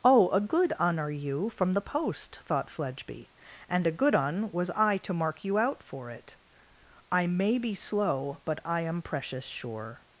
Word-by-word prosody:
'Oh, 250 -7 +9
a 195 - +3
good 330 - +2
'un 175 -1 +3
are 150 -1 -2
you 145 +8 -2
from 185 -4 +1
the 200 - +2
post,' 295 +9 -3
thought - - -1
Fledgeby, - - -7 0.4
'and 180 0 +2
a 165 - +4
good 275 - +4
'un 180 +11 +1
was 175 +1 -1
I 210 +1 +4
to 190 - -4
mark 160 -2 -2
you 200 +2 +2
out 245 +5 +1
for 130 -3 -10
it! 120 - -13 0.7
I 180 -1 +3
may 195 +7 +2
be 235 -4 -2
slow, 140 -10 -1
but 155 -1 -2
I 170 0 0
am 165 +1 -3
precious 130 -3 -4
sure. 110 -1 -8
175 Hz, 190 wpm, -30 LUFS, 150-205 Hz, 0.7 s, Oh